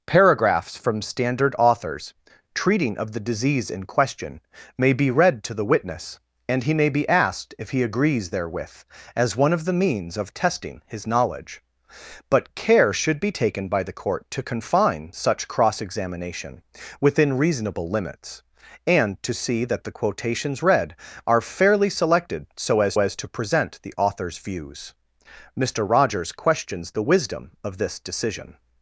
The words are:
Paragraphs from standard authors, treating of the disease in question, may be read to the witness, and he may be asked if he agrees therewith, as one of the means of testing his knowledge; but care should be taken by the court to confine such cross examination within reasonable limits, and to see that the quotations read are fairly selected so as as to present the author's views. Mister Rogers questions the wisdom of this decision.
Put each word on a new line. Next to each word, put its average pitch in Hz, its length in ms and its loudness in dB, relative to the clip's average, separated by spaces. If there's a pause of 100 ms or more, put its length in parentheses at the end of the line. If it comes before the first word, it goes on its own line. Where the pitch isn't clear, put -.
Paragraphs 120 680 4
from 107 240 -2
standard 123 600 0
authors, 110 560 2 (400)
treating 180 420 2
of 110 140 -4
the 113 80 -6
disease 117 500 0
in 95 140 -6
question, 92 580 -6 (340)
may 131 180 4
be 131 180 2
read 147 320 4
to - 100 -10
the 104 120 -2
witness, 101 540 -2 (300)
and 127 140 0
he 147 100 0
may 151 160 2
be 143 180 -2
asked 131 520 0
if 110 100 -10
he 127 140 0
agrees 117 480 0
therewith, 85 520 -6 (320)
as 117 200 0
one 143 180 4
of 160 120 -2
the 175 140 0
means 104 380 -2
of 101 160 -6
testing 90 540 -4
his 110 200 -10
knowledge; 110 560 -2 (680)
but - 240 2
care 160 400 4
should 151 260 -2
be 208 100 0
taken 101 380 -2
by 98 140 0
the 92 100 -6
court - 380 -4
to - 120 -6
confine 113 720 0
such - 360 -2
cross 113 340 2
examination 90 800 -8 (400)
within 143 340 4
reasonable 110 540 0
limits, - 520 -6 (440)
and 123 360 2
to 120 120 -4
see 117 320 -2
that 117 180 -4
the 104 80 -6
quotations 120 680 -4
read 123 340 2 (300)
are 117 160 4
fairly 202 480 2
selected 165 560 0 (100)
so 113 240 2
as 101 180 2
as 98 160 2
to - 140 -10
present 117 560 -4
the 98 120 -12
author's 98 440 -2
views. 78 560 -10 (600)
Mister 120 300 -2
Rogers 107 460 2
questions 95 580 -2
the 107 160 -4
wisdom 113 460 0 (120)
of 95 140 -6
this 95 220 -4
decision. - 580 -6 (240)